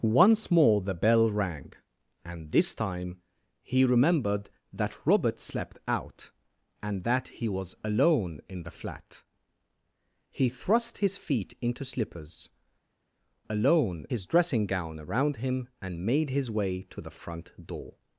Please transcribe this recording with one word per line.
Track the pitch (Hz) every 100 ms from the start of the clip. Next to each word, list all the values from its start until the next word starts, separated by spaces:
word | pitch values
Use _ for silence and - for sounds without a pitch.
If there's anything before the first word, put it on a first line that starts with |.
Once | 110 117 202 220 -
more | 170 135 104
the | 95
bell | 87 110 117 113
rang, | 104 95 76 65 - _ _ _ _
and | 85 85 78
this | 135 -
time | - 104 90 90 90 _ _ _ _
he | - 127
remembered | 131 120 147 170 104 104 - _ _
that | 101 104 -
Robert | 143 196 127 -
slept | - 120 90 - -
out, | 113 - - - _ _ _ _ _
and | 104 98
that | 107 127 -
he | - 117
was | 95 92 -
alone | 107 107 156 143 90 80 -
in | 92
the | 80
flat. | - 98 - _ - _ _ _ _ _ _ _ _ _ _ _
He | - 127
thrust | - - 233 - -
his | 196 -
feet | - 127 92 -
into | 120 120
slippers, | 135 - 107 85 78 - - _ _ _ _ _ _ _ _ _ _
alone | 107 123 170 110 85 -
his | 120
dressing | 95 170 175 123 101
gown | 95 82 80
around | 78 107 147 120
him, | 131 127 123 _
and | 95 85 95
made | 143 147
his | 135 127
way | 107 98 92 92
to | -
the | 80
front | - - 85 - - 82
door. | 82 67 _ _